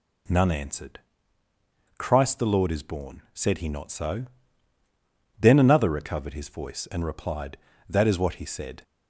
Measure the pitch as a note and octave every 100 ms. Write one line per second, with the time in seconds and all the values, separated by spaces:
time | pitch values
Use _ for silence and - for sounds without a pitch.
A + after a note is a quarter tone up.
0 | _ _ - F2 F#2 D2+ C#2+ - C#2 -
1 | _ _ _ _ _ _ _ _ _ _
2 | - B2 C3 - A2+ G2+ F#2 D#2 - D#2
3 | C2+ - _ - G2+ F#2+ D#2+ D2 C2 -
4 | D#2 G2+ B2+ _ _ _ _ _ _ _
5 | _ _ _ _ A2 C#3+ B2+ D3+ G2 D2+
6 | - D#2+ C#2+ C#2+ C#2+ - C2+ - - F2+
7 | E2 - F#2+ D2+ C#2+ - _ _ - G2
8 | A2 F2+ F2+ - D#2 - C2+ C2+ _ _